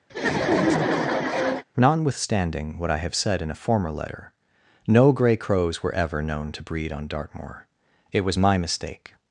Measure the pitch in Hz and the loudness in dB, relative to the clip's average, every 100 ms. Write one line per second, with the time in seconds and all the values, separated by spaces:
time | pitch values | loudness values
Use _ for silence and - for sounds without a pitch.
0 | _ - - - - 330 320 302 - 294 | _ -6 -4 -2 0 2 2 2 0 -2
1 | - - - - - - - - 127 160 | -2 -4 -4 -2 -2 -4 -6 2 2 4
2 | 156 - - 107 85 78 78 82 82 78 | -2 -4 -2 0 0 -4 -6 -6 -2 -2
3 | 85 - 110 90 80 73 - 110 82 76 | -2 -4 -2 -2 -4 -6 0 0 0 -6
4 | - - - _ _ _ _ _ - 110 | -8 -12 -18 _ _ _ _ _ 4 8
5 | 139 123 123 113 - 98 85 82 - - | 8 6 4 2 2 2 2 -2 -2 0
6 | 82 76 78 76 76 - - 80 78 73 | -2 -2 -2 -4 -6 -10 -8 -6 -6 -6
7 | 76 76 73 - 78 - _ _ _ _ | -6 -6 -8 -10 -14 -14 _ _ _ _
8 | _ 110 95 92 98 95 85 - 80 - | _ 0 0 4 4 4 0 -6 -8 -12
9 | - _ _ | -20 _ _